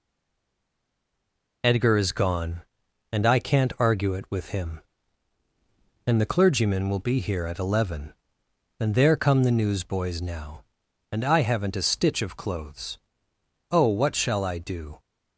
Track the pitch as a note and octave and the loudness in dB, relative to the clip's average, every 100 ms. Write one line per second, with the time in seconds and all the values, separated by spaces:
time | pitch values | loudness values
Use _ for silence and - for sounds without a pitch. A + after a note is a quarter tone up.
0 | _ _ _ _ _ _ _ _ _ _ | _ _ _ _ _ _ _ _ _ _
1 | _ _ _ _ _ _ B2 A#2+ A#2 G#2+ | _ _ _ _ _ _ 0 4 4 4
2 | F#2+ - F#2+ F2 E2 E2+ - _ _ _ | 2 0 0 0 -4 -8 -12 _ _ _
3 | _ G#2+ A2+ C3 - C#3 B2+ - A#2 G#2 | _ 0 2 2 2 2 2 0 0 2
4 | G2 F#2+ - G2 - G2 E2+ D#2+ _ _ | -2 -4 -4 -6 -4 -6 -4 -8 _ _
5 | _ _ _ _ _ _ _ _ _ _ | _ _ _ _ _ _ _ _ _ _
6 | - A2+ A2 - F#3 C3+ G#2+ F#2+ G2 G2 | 0 2 2 4 4 4 0 0 -2 -2
7 | A#2+ C3 G#2 F#2 E2+ E2+ F#2+ G#2+ G2+ D#2+ | -2 -2 -2 -4 -4 -4 0 0 0 -4
8 | D2+ - _ _ _ _ _ _ A2 G#2 | -10 -16 _ _ _ _ _ _ 0 4
9 | C#3+ D3+ C#3+ C3+ B2 A#2 G#2 G2 - F#2+ | 4 4 2 4 4 2 2 -2 -2 -4
10 | F2+ E2+ F2 E2 D2+ D#2 _ _ _ _ | -4 -4 -6 -6 -10 -14 _ _ _ _
11 | _ G#2+ B2+ E3 A2+ A2+ G2 F#2+ - - | _ -4 0 2 2 0 -2 -2 -4 0
12 | E3+ - G2 - G#2+ E2+ D2+ - - - | 0 0 -6 -6 -6 -6 -8 -12 -14 -14
13 | _ _ _ _ _ _ _ E3+ B2+ G2+ | _ _ _ _ _ _ _ 2 2 2
14 | C#3+ - - G#2 F#2+ F2+ E2+ F2 D#2 D2 | 0 -2 -2 -2 -2 -4 -6 -8 -8 -14
15 | _ _ _ | _ _ _